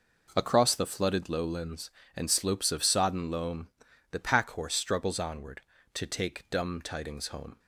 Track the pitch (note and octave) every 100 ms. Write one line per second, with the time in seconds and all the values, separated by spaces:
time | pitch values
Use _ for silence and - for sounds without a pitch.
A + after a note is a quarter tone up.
0 | _ _ _ - - A#2+ A#2+ - F2 -
1 | F#2+ F#2 E2+ D#2+ E2 E2+ E2 D#2+ - -
2 | - - E2+ - F#2+ G2 - G2+ - G2+
3 | F#2+ F#2 E2+ E2 E2+ E2+ D#2+ _ - _
4 | _ - - B2 - - D2+ - - F#2
5 | G2 E2+ E2+ D2+ C#2+ C#2 _ _ _ -
6 | F#2 - F#2 - - F#2 F2+ F2 - E2
7 | D#2 D2 - D2+ C#2 -